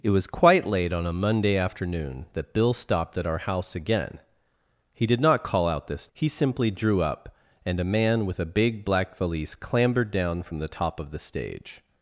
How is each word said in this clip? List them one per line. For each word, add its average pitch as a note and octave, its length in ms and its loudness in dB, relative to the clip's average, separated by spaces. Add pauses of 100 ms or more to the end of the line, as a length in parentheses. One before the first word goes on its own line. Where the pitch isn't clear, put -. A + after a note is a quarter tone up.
It A2 60 2
was G2 180 2
quite F3 380 4
late F2+ 280 0
on F2 120 0
a E2+ 80 -2
Monday G2+ 420 2
afternoon F2 760 -4
that D#2 200 -6
Bill A#2 200 4
stopped - 460 -2
at F2 100 -2
our D#2+ 120 -2
house F#2 360 -4
again. F#2 460 -4 (720)
He A#2 140 0
did A#2+ 120 4
not D3+ 240 4
call F2 240 0
out D#2 220 -2
this. - 240 -8
He D#3 160 -2
simply B2+ 420 0
drew G2+ 300 0
up, - 340 -4 (300)
and F2+ 160 -2
a F2 40 0
man A2 420 2
with F2+ 120 -4
a F2 60 -2
big G#2+ 400 0
black F#2+ 320 0
valise E2 380 -4
clambered A#2+ 560 0
down F2 320 -2
from E2 160 -8
the D#2 100 -4
top - 320 -6
of D2 120 -10
the D2+ 60 -8
stage. G1+ 640 -10 (200)